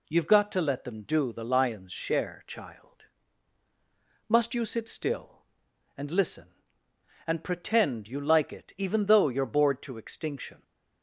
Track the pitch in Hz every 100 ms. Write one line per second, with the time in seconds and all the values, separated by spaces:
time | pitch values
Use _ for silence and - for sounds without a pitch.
0 | _ 165 151 208 208 185 151 131 131 110
1 | 101 156 131 110 117 127 131 107 90 -
2 | - 151 98 82 - - 95 78 - _
3 | - _ _ _ _ _ _ _ _ _
4 | _ _ _ 226 233 240 226 233 226 -
5 | 143 98 - - _ _ _ _ _ -
6 | 143 180 180 - 85 _ _ _ _ _
7 | _ _ - 165 - 175 - 226 170 117
8 | 107 135 143 160 - 95 - - 190 214
9 | 202 214 156 123 127 143 147 135 - 113
10 | - - 160 139 - - _ _ _ _